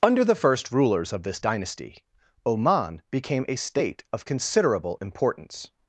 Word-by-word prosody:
Under 250 +4 +7
the 230 - +6
first 130 - +2
rulers 125 -10 +2
of 100 - -4
this 95 +1 -6
dynasty 110 -4 -4 0.4
Oman 110 -8 +2
became 135 0 -2
a 130 - -2
state - - -2
of - - -6
considerable 125 - +1
importance. 95 0 -4
125 Hz, 145 wpm, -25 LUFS, 95-135 Hz, 0.4 s, Under